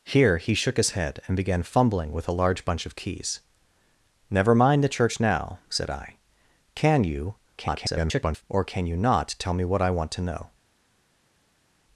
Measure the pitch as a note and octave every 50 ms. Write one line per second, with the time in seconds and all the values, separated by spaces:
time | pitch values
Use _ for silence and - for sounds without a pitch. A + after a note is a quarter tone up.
0 | _ - - C#3 C3+ G#2+ F2 E2 - - G#2+ - - - - - G#2+ - - G2+
1 | E2 C#2+ C2+ - - - F#2 F#2 F#2 G2 F2+ F2 E2 - - B2+ B2+ A#2+ G#2 F2+
2 | D#2+ D2+ D#2 E2 - - F2 F2+ F2+ F#2 F#2 - - - F2 E2 - - - -
3 | - G2+ E2 - - - - - _ _ _ _ _ _ _ _ _ _ _ _
4 | _ _ _ _ _ _ G2+ F#2+ F#2+ A2+ A#2 A#2 B2 C3+ D3 C#3+ C#3 C3+ - -
5 | B2 A2 - - A#2 G#2+ F#2 D2 - F#2 F#2 - _ _ - - F2 D#2 C#2 C#2
6 | - - - _ _ _ _ _ _ _ _ _ _ _ _ - - D#3 D#3 C#3+
7 | G#2 E2 D2 C#2 D2 F#2+ - _ _ _ _ - - - D2 - - - - E2
8 | E2 D#2+ - C#3 - D#2+ D#2 - _ _ - G2 F#2 - - G2 F2+ E2+ E2+ F2
9 | G2+ B2+ A#2 E2 D2 - - _ - F#2 F2 F2+ F2+ F2 F#2+ F#2+ F#2 F#2 F2+ E2+
10 | D#2+ D#2+ - - F2+ F2+ D#2+ - - - _ _ _ _ _ _ _ _ _ _
11 | _ _ _ _ _ _ _ _ _ _ _ _ _ _ _ _ _ _ _